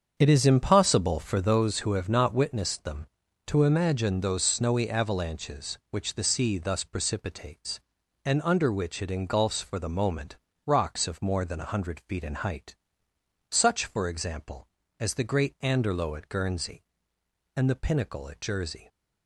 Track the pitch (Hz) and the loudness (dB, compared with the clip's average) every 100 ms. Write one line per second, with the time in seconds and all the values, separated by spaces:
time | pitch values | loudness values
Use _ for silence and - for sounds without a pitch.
0 | _ _ 147 147 135 131 - 196 185 117 | _ _ 6 8 8 6 8 6 8 4
1 | 87 78 - 101 92 110 113 - 107 98 | 2 -2 -2 0 2 2 2 -2 -2 -2
2 | 90 117 123 120 147 117 87 - - 73 | 0 2 2 2 0 -2 -4 -6 -8 -10
3 | 76 _ _ _ - 147 147 156 175 135 | -12 _ _ _ -2 2 4 4 2 0
4 | 110 92 95 92 - - 120 120 110 110 | 0 0 0 0 0 2 0 0 0 -2
5 | 110 95 82 80 - - - - _ 104 | 0 -2 -4 -6 -10 -12 -12 -12 _ -6
6 | - - - - 120 98 95 92 - 95 | -6 -2 -2 0 0 -2 -2 -4 -6 -4
7 | - 107 95 - 78 - - - _ _ | -4 -4 -6 -10 -16 -14 -12 -12 _ _
8 | _ _ 139 143 160 180 143 98 85 - | _ _ -2 0 2 2 2 0 -4 -6
9 | 92 92 92 107 110 - - 92 82 85 | -4 -4 0 0 2 -2 -6 -6 -4 0
10 | 101 85 76 - _ _ - 143 101 - | 0 -2 -10 -18 _ _ 0 0 0 -4
11 | - 85 98 95 87 85 - 107 90 82 | -6 -4 -2 -2 -2 -6 -4 -4 -4 -8
12 | _ 92 85 85 104 76 - - _ _ | _ -6 -6 -6 -6 -6 -12 -20 _ _
13 | _ _ _ _ _ - 240 233 - 113 | _ _ _ _ _ 2 2 0 -4 -4
14 | 90 82 90 78 - - - _ _ _ | -4 -4 -6 -8 -10 -14 -16 _ _ _
15 | 110 - 113 139 139 _ 131 131 110 87 | -4 -4 -2 0 -2 _ 0 0 2 0
16 | 82 76 - 98 95 90 - - _ _ | -2 -6 -6 -4 -2 -2 -6 -12 _ _
17 | _ _ _ _ _ - 131 127 - 151 | _ _ _ _ _ 0 0 0 0 0
18 | 107 73 69 - - 101 85 - - _ | -2 -8 -12 -10 -4 -4 -4 -8 -18 _
19 | _ _ | _ _